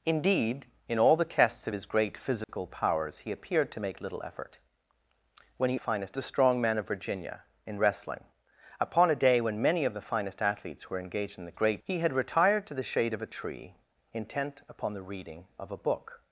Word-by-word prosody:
Indeed 155 Hz, -, +2 dB, 0.2 s
in 115 Hz, -, 0 dB
all 115 Hz, +7 st, +8 dB
the 170 Hz, +1 st, +1 dB
tests 120 Hz, -4 st, +3 dB
of 110 Hz, -, -2 dB
his 100 Hz, -1 st, -5 dB
great 110 Hz, 0 st, +1 dB
physical 110 Hz, -7 st, -4 dB
powers -, -, -1 dB
he -, -, -6 dB
appeared -, -, 0 dB
to -, -, -7 dB
make -, -, -5 dB
little -, -, -7 dB
effort. -, -, -10 dB, 1.0 s
When 130 Hz, 0 st, +2 dB
he 130 Hz, -, -1 dB
finest 105 Hz, 0 st, -3 dB
the 135 Hz, -, -4 dB
strong 130 Hz, -1 st, +4 dB
man 110 Hz, -2 st, +2 dB
of 105 Hz, -, -3 dB
Virginia -, -, -5 dB, 0.2 s
in 105 Hz, -2 st, -7 dB
wrestling, 105 Hz, -1 st, +1 dB, 0.6 s
upon 175 Hz, 0 st, +5 dB
a 155 Hz, -, +4 dB
day 125 Hz, -3 st, +6 dB
when 110 Hz, -1 st, -2 dB
many 165 Hz, -4 st, +3 dB
of 115 Hz, -, 0 dB
the 105 Hz, -, -7 dB
finest 100 Hz, -2 st, -3 dB
athletes 105 Hz, 0 st, -2 dB
were 95 Hz, -, -3 dB
engaged 100 Hz, +2 st, -5 dB
in 90 Hz, -, -10 dB
the 85 Hz, -, -12 dB
great, 110 Hz, -1 st, +1 dB
he 185 Hz, -2 st, -2 dB
had 165 Hz, -3 st, +1 dB
retired 180 Hz, +10 st, +4 dB
to -, -, -8 dB
the 130 Hz, -2 st, -3 dB
shade 115 Hz, -2 st, 0 dB
of 110 Hz, -, -4 dB
a 110 Hz, -, -5 dB
tree -, -, -9 dB, 0.4 s
intent 140 Hz, +6 st, -5 dB
upon 105 Hz, -, -5 dB
the 100 Hz, -2 st, -8 dB
reading 95 Hz, -3 st, -11 dB
of -, -, -10 dB
a -, -, -6 dB
book. -, -, -3 dB
115 Hz, 205 wpm, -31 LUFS, 105-135 Hz, 1.0 s, all